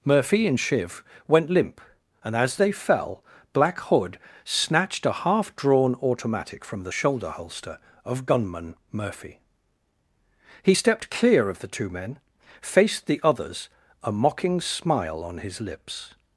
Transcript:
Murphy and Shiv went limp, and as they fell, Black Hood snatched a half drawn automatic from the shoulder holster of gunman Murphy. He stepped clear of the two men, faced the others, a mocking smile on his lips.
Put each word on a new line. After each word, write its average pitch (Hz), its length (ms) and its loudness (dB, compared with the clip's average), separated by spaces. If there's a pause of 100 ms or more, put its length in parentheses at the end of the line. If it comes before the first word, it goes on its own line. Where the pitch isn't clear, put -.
Murphy 143 440 4
and 131 120 2
Shiv 95 440 -2 (240)
went 156 220 4
limp, 175 300 2 (440)
and 110 120 -4
as 120 220 2
they 202 140 2
fell, 92 520 -2 (300)
Black 156 260 2
Hood 98 380 0 (260)
snatched - 640 -2
a 123 60 2
half 196 440 -2
drawn 131 400 2
automatic 120 720 -4
from 98 180 -10
the 90 80 -8
shoulder 110 420 -2
holster - 480 -14 (260)
of 127 240 -6
gunman 87 500 -2 (160)
Murphy. 101 480 -10 (1200)
He 190 100 6
stepped - 400 2
clear 160 380 4
of 92 100 -6
the - 80 -12
two - 220 -8
men, 92 300 -10 (420)
faced - 460 2
the 147 160 0
others, - 460 -2 (340)
a 110 100 -2
mocking 156 480 0
smile 85 640 -2
on 87 160 -10
his 98 220 -10
lips. - 540 -12 (220)